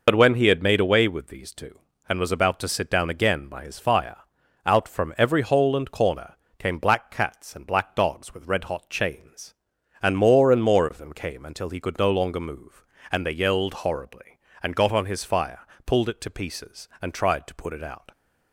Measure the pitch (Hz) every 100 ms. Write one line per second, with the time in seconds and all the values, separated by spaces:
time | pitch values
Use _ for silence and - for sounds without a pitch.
0 | - 107 120 120 113 87 98 104 95 107
1 | 113 82 - 67 65 - - - _ _
2 | _ 92 90 87 95 - 95 - - 92
3 | 85 82 110 82 69 67 71 - - 110
4 | 60 - _ _ _ _ 90 110 - -
5 | 80 - 120 160 120 139 139 135 131 -
6 | 107 71 - _ _ _ 95 87 98 117
7 | _ - 101 _ - - 69 95 - -
8 | 92 69 - 92 82 95 - - _ -
9 | 95 67 - - - _ _ _ _ _
10 | 98 95 107 131 135 123 110 101 80 -
11 | 76 - 85 67 78 78 92 87 95 85
12 | 101 95 92 87 85 71 - _ _ _
13 | - 92 82 80 95 95 95 - 90 73
14 | 65 - - _ _ - 87 87 104 110
15 | 95 95 - 95 71 62 - _ - 123
16 | 113 - - - 90 - - - - -
17 | 90 - 98 78 - - 85 78 76 -
18 | - _ _ _ _